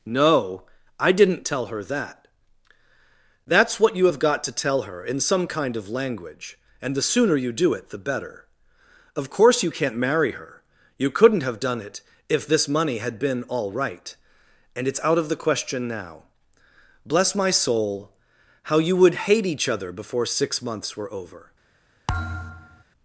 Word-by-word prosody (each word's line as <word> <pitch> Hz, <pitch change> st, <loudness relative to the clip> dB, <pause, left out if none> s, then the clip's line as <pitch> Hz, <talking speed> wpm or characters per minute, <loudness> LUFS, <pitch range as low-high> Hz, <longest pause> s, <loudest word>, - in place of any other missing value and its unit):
"No; 115 Hz, -, +2 dB, 0.4 s
I 180 Hz, -, +5 dB
didn't 185 Hz, -4 st, +4 dB
tell 130 Hz, -6 st, -3 dB
her 110 Hz, -3 st, -8 dB
that." -, -, -8 dB, 1.2 s
"That's 225 Hz, 0 st, +4 dB
what 225 Hz, +1 st, +4 dB
you 185 Hz, 0 st, +5 dB
have 180 Hz, -, +1 dB
got 150 Hz, -2 st, +1 dB
to 135 Hz, -, -3 dB
tell 135 Hz, +1 st, -1 dB
her 90 Hz, -3 st, -13 dB
in 135 Hz, +2 st, -4 dB
some 185 Hz, +2 st, +2 dB
kind 140 Hz, -8 st, -4 dB
of 105 Hz, -3 st, -8 dB
language, 125 Hz, -6 st, -8 dB, 0.2 s
and 130 Hz, +3 st, -5 dB
the 140 Hz, -, -1 dB
sooner 230 Hz, -, +4 dB
you 125 Hz, -3 st, -3 dB
do 175 Hz, +10 st, +2 dB
it -, -, -13 dB
the -, -, -11 dB
better. 475 Hz, +1 st, -7 dB, 0.7 s
Of -, -, -6 dB
course 245 Hz, 0 st, +6 dB
you 170 Hz, -, -1 dB
can't 140 Hz, -7 st, -3 dB
marry 135 Hz, +7 st, +1 dB
her. -, -, -17 dB, 0.3 s
You 135 Hz, +1 st, -1 dB
couldn't 210 Hz, -, +6 dB
have 125 Hz, -5 st, -5 dB
done 125 Hz, -4 st, -3 dB
it 105 Hz, -, -13 dB, 0.3 s
if -, -, 0 dB
this 155 Hz, +1 st, +3 dB
money 150 Hz, -2 st, 0 dB
had 115 Hz, 0 st, -6 dB
been 130 Hz, -3 st, -2 dB
all 120 Hz, -6 st, -5 dB
right, -, -, -6 dB, 0.6 s
and 125 Hz, +2 st, -4 dB
it's 135 Hz, -, -2 dB
out 160 Hz, +2 st, +2 dB
of 165 Hz, -2 st, -1 dB
the 160 Hz, -, -2 dB
question 135 Hz, -4 st, -2 dB
now. 95 Hz, -9 st, -10 dB, 0.8 s
Bless 185 Hz, +5 st, +2 dB
my 195 Hz, -2 st, +1 dB
soul! 110 Hz, -, +1 dB, 0.5 s
how 155 Hz, -, 0 dB
you 165 Hz, +4 st, +2 dB
would 180 Hz, -1 st, +5 dB
hate 210 Hz, 0 st, +4 dB
each 155 Hz, -9 st, -1 dB
other 95 Hz, -4 st, -4 dB
before 110 Hz, +5 st, -5 dB
six 140 Hz, -, -1 dB
months 115 Hz, -4 st, -7 dB
were 105 Hz, -1 st, -9 dB
over. 90 Hz, -3 st, -13 dB
140 Hz, 170 wpm, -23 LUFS, 115-175 Hz, 1.2 s, course